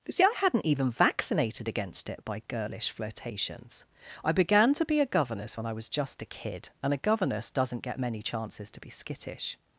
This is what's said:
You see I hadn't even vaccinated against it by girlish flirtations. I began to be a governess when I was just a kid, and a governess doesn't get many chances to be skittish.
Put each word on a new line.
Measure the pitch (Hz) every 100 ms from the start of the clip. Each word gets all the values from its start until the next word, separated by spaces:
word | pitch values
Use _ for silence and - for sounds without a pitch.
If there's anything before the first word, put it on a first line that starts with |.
You | -
see | -
I | 381
hadn't | - 381 220
even | 160 139 131
vaccinated | 117 180 - - 185 117 - 110
against | 107 98 - -
it | 98
by | - 107 -
girlish | 117 104 98 -
flirtations. | - 107 - 120 107 - 85 - - - _ - -
I | 156
began | 160 175 208 233
to | 285
be | 330 302
a |
governess | 277 170 131 104 110
when | -
I | 113
was | 113 110
just | - 139 -
a | 110
kid, | - 110 90 - _
and | 139
a |
governess | 143 208 214 156 107 -
doesn't | - 127 120
get | 127 120
many | 123 110
chances | - 117 110 - 104
to | -
be | -
skittish. | - - - - - - - _